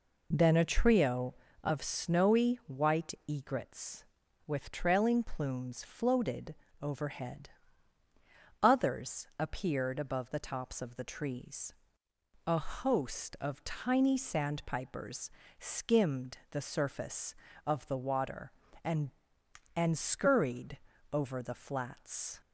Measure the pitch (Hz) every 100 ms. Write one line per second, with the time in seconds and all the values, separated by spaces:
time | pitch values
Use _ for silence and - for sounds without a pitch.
0 | _ _ _ 151 165 160 165 - 233 220
1 | 135 123 127 - _ _ 190 147 - -
2 | - 170 190 233 240 247 - 131 151 160
3 | - - - 151 - 127 - - - -
4 | - _ _ _ - 143 - - 175 185
5 | 226 240 226 - 139 127 127 123 - -
6 | 240 254 180 120 127 - _ - 147 139
7 | 147 - 123 - - - _ _ _ _
8 | _ _ _ - - _ 214 254 143 123
9 | 127 - - - 156 - 185 139 127 131
10 | 135 131 120 147 - 131 127 - 123 123
11 | 123 - 147 127 - - - - _ _
12 | _ _ _ _ - 165 - - 262 214
13 | 127 - - - 147 135 - - 240 262
14 | 269 269 - 156 147 147 - 127 135 -
15 | - - - - - _ - - - 226
16 | 180 131 127 - _ 143 - - 139 -
17 | - - - - - - - 151 - 131
18 | 135 135 135 - - _ _ - - 156
19 | 143 _ _ _ _ - _ - 170 160
20 | - - 277 262 139 123 127 - - _
21 | - 147 131 131 123 123 - 135 123 -
22 | - - - - _